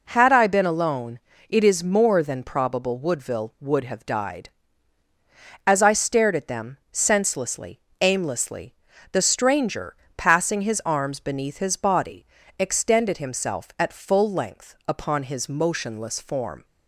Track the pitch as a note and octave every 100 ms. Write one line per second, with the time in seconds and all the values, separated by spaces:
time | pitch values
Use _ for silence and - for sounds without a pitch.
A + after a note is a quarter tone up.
0 | - A#3+ B3+ C4 G#3+ G3 F#3 E3 E3 C3+
1 | A#2+ A#2+ _ _ _ A3 G#3 F3+ F3+ G3+
2 | A#3 F#3+ D3 C3 B2 C#3+ B2+ B2 B2+ B2
3 | D#3 E3 C3 A#2 A2 _ C#3 C#3+ B2+ A2
4 | - A2+ G2 F2 - _ _ _ _ _
5 | _ _ _ _ - - - G3 G#3 G#3+
6 | - A#3 A3 E3 - A#2+ A2 C#3 _ -
7 | - G#3 G3 - A#2+ - F#2+ - _ _
8 | F#3 F#3+ E3 A#2+ - G2 G#2 _ _ -
9 | - F#3+ F3+ - B3 D4 A3+ - F2+ _
10 | _ - F3+ E3+ - G#3 G3+ A3 - D3+
11 | C#3 C#3 D3 C#3 C#3 - G3 - G3+ F3+
12 | G2+ F2+ _ _ - - F#3+ - - A3+
13 | A3 F3 C3+ B2 B2 F#2+ - - F3 -
14 | - G3 G#3+ F3+ A2 - - _ - C#3+
15 | - D3 C3 C3+ - C#3+ E3 D#3+ B2 A2
16 | A2 - - C#3 A2+ C2+ _ _